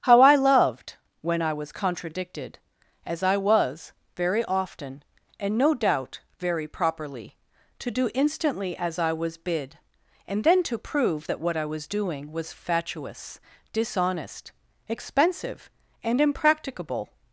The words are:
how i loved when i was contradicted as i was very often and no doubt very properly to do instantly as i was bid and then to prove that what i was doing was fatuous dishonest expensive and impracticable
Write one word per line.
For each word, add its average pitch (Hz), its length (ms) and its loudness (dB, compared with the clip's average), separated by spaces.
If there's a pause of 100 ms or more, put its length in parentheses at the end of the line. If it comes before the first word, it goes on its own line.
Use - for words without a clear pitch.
how 247 160 10
i 277 140 10
loved 262 600 2 (260)
when 165 220 -2
i 156 100 -2
was 151 180 -8
contradicted 175 840 -6 (480)
as 165 160 -4
i 190 160 2
was 196 560 2 (220)
very 185 300 0
often 156 580 -6 (360)
and 202 180 -2
no 285 180 4
doubt 156 460 -2 (180)
very 170 280 -2
properly 147 720 -4 (400)
to - 140 -6
do 247 240 0
instantly 240 600 0
as 170 200 -4
i 165 160 0
was 165 240 -4
bid 147 400 -4 (500)
and 202 160 -4
then 359 200 6
to 240 160 -4
prove 185 500 -2
that - 140 -4
what 165 160 -2
i 156 80 -2
was 151 220 -6
doing 156 440 -4
was 156 220 -6
fatuous - 880 -6 (320)
dishonest 185 800 -2 (340)
expensive - 840 -2 (320)
and 240 200 0
impracticable 277 880 0 (240)